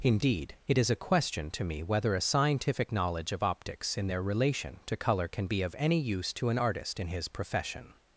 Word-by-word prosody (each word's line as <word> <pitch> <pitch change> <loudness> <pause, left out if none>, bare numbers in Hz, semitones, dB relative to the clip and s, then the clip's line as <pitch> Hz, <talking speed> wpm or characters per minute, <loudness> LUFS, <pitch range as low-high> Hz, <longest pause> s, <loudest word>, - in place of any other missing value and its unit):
Indeed, 125 0 +2
it 140 -2 +5
is 120 -1 +5
a - - +5
question 110 - +1
to - - -3
me 80 -2 -4
whether 105 +3 +1
a 95 - 0
scientific 140 -2 +2
knowledge 85 -5 -1
of - - -4
optics - - -1
in 100 - -2
their 90 -1 -1
relation 110 0 0
to - - -2
color 105 -5 +1
can 95 +2 -4
be 100 0 0
of 90 -2 -2
any 160 +4 +3
use 100 - -1
to 120 - -1
an 115 - +1
artist 120 -5 -1
in 90 - -4
his 85 -1 -4
profession. - - -5
105 Hz, 215 wpm, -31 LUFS, 90-130 Hz, -, it